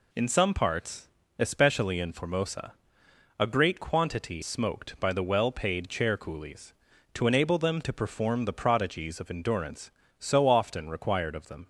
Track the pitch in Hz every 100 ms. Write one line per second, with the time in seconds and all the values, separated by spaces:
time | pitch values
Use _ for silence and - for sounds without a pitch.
0 | _ - 120 - 196 190 98 82 - -
1 | - _ _ - 113 - 143 - 101 90
2 | 85 - 87 92 95 - - - _ _
3 | _ _ _ - 107 127 160 190 - 160
4 | 165 113 - 85 - - 110 80 - -
5 | 95 92 92 98 120 - 104 90 87 -
6 | 117 101 - 78 76 - - _ _ _
7 | _ - 117 127 156 175 160 160 - -
8 | 107 - 110 120 107 - 123 117 95 -
9 | 80 82 90 87 98 107 76 - - _
10 | _ _ - 139 139 120 107 87 78 80
11 | - 95 80 78 - 76